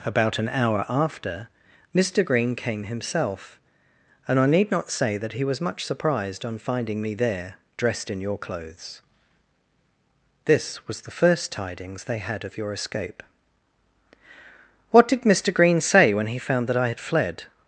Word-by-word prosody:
About 110 -2 +1
an 110 +1 -1
hour 115 -6 +1
after, 145 +4 -3 0.4
Mister 185 +2 +3
Green 125 -5 +1
came 110 -4 -5
himself, 105 -3 -5 0.7
and 130 +1 +3
I 130 - +5
need 180 +9 +4
not 175 - -2
say 105 -1 -1
that 110 +1 -7
he 135 - -4
was 135 0 -2
much 175 - -4
surprised 105 -10 -3
on 115 -2 -6
finding 110 -2 -4
me 110 0 -4
there, 100 -5 -3 0.2
dressed 115 -2 -2
in 100 -3 -6
your 100 0 -5
clothes. 80 -1 -11 1.4
This - - +1
was - - -8
the - - -16
first 175 0 +3
tidings 95 -1 -9
they 120 -2 -4
had 105 -1 -6
of 100 - -11
your 105 -1 -5
escape." 100 - -7 1.7
"What 235 +1 +10
did 255 -2 0
Mister 200 -1 +5
Green 175 -2 +5
say 185 - +7
when 105 +1 -1
he 120 +3 -5
found 125 -1 -1
that 125 - +1
I 125 0 +2
had 115 - -5
fled?" - - -2
120 Hz, 165 wpm, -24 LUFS, 105-150 Hz, 1.7 s, What